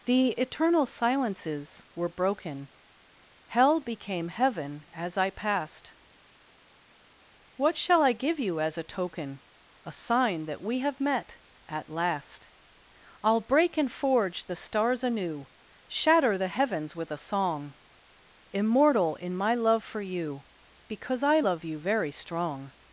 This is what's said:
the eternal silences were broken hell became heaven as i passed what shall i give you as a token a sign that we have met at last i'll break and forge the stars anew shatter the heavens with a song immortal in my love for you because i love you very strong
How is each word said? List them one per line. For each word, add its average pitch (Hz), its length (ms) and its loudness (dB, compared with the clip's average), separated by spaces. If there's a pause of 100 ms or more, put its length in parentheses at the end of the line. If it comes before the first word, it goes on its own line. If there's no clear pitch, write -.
the 254 240 4
eternal 302 580 2
silences 208 1040 -2
were 170 160 -2
broken 170 600 -4 (760)
hell 277 340 4
became 196 500 -6
heaven 160 540 -2 (120)
as 170 200 -8
i 190 140 2
passed 190 640 -4 (1600)
what 302 200 2
shall 349 260 4
i 269 100 6
give 285 280 -2
you 185 200 0
as 156 200 0
a 165 40 -6
token 151 580 -6 (440)
a 165 60 -8
sign 220 540 0
that 156 140 -6
we 233 200 -4
have 269 200 -2
met 269 380 -2 (320)
at 156 180 -6
last 160 640 -4 (760)
i'll 220 180 4
break 311 360 2
and 277 140 0
forge 240 560 0
the - 80 -4
stars 233 480 0
anew 180 460 -2 (380)
shatter 311 480 4
the 185 120 -2
heavens 185 480 -2
with 165 160 -6
a 147 60 -6
song 156 580 -2 (760)
immortal 220 680 4
in 180 180 -6
my 202 180 0
love 226 300 4
for - 180 -8
you 170 440 -6 (420)
because 233 340 -4
i 302 200 4
love 185 260 0
you 156 160 -6
very 180 320 0
strong 147 600 -6 (200)